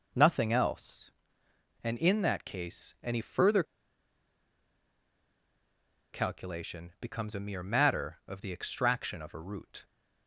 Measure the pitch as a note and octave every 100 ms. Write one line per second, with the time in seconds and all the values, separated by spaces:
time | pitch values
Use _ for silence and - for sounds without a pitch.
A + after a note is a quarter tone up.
0 | _ B2 D#3 - A2 A#2+ F#2 - - -
1 | - _ _ _ _ _ _ _ A#2+ A#2
2 | E3 G#3+ F3 G2 - F#2+ F2 - - -
3 | B2 A#2+ - - F#3+ G#3+ - _ _ _
4 | _ _ _ _ _ _ _ _ _ _
5 | _ _ _ _ _ _ _ _ _ _
6 | _ - G2+ F2+ F#2 E2+ E2 E2 E2+ -
7 | - - G#2+ G2+ G2+ F#2+ F#2 A#2+ C#3+ F2
8 | D2 - - F#2+ F#2+ F2+ - - B2 B2
9 | - E2 D#2+ D#2+ F2 G2+ - - - _
10 | _ _